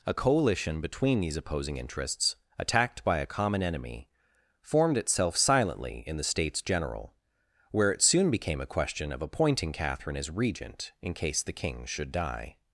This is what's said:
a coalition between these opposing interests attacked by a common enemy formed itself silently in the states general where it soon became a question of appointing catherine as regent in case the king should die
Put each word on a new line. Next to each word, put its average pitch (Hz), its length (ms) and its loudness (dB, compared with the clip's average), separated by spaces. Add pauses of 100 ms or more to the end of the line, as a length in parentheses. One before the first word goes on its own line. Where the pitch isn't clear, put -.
a 95 80 -2
coalition 120 680 2
between 131 380 0
these 80 180 -2
opposing 73 400 -4
interests - 580 -2 (220)
attacked - 460 0
by 85 160 2
a 69 80 -4
common 101 340 0
enemy 65 480 -4 (520)
formed 156 360 4
itself 90 400 2
silently 65 680 2
in 80 100 -4
the 73 80 -4
states - 380 -2
general 62 520 -2 (580)
where 104 200 6
it - 100 0
soon 180 280 4
became 82 320 -2
a 69 40 -4
question 73 460 -2
of 67 100 -6
appointing 107 500 2
catherine 71 440 -4
as 69 140 -6
regent - 600 -4 (100)
in 87 120 -4
case - 280 -2
the - 100 -6
king 62 340 -6
should 69 260 -6
die 67 440 -4 (180)